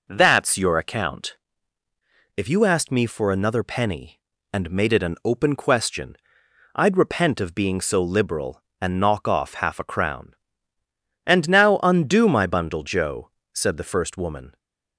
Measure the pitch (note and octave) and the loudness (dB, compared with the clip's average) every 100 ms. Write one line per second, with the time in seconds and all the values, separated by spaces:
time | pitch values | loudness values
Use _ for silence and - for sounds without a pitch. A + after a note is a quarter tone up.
0 | _ G2 F3+ A#2 - - F#2 D#2+ - A#2 | _ 2 4 4 2 0 2 2 -2 -4
1 | E2+ - - - _ _ _ _ _ _ | -4 -6 -14 -16 _ _ _ _ _ _
2 | _ _ _ - G#2 F#3 G#3+ E3 - B2+ | _ _ _ -10 -2 2 4 2 0 0
3 | A#2 - G#2 F#2+ G#2 A#2 G2+ - A#2 D2+ | 0 0 0 0 0 -2 -4 -4 -4 -4
4 | B1 _ _ _ _ G#2 D#2+ F#2 A2 A2 | -10 _ _ _ _ -6 -4 -2 2 2
5 | F2 E2+ A2 A#2+ D3 C#3 - B2 - - | 0 -4 -4 0 0 0 0 0 0 -8
6 | C2 - _ _ _ _ _ - F#3 F#3 | -14 -18 _ _ _ _ _ 0 2 2
7 | D#3+ - E3+ A#2+ F#2 F#2+ G2 F#2 - G2 | 0 0 -2 0 -4 -2 -2 -2 0 0
8 | F2 G2 G2 D#2+ C2 - _ _ F#2 F#2 | 2 0 0 -4 -8 -12 _ _ -4 0
9 | G2+ G#2 - E2 C#2 - E2+ - - - | 2 0 0 -2 -2 -4 -6 -4 -8 -4
10 | E2 C2 - _ _ _ _ _ _ _ | -4 -6 -16 _ _ _ _ _ _ _
11 | _ _ - F3+ D#3 F#3+ G#3 G3 F3 F3+ | _ _ 0 0 4 6 6 4 2 2
12 | C3+ G#3 A3+ B2 F#2 F2+ E2 D#2+ C#2+ F#2+ | 2 4 4 4 2 0 -2 -6 -4 -2
13 | D2+ B1 - _ _ - G#2+ D#2+ D#2+ F#2+ | -2 -6 -14 _ _ -4 -4 -4 -4 -4
14 | E2 - F2 D2 B1+ _ _ _ _ | -4 -6 -8 -8 -16 _ _ _ _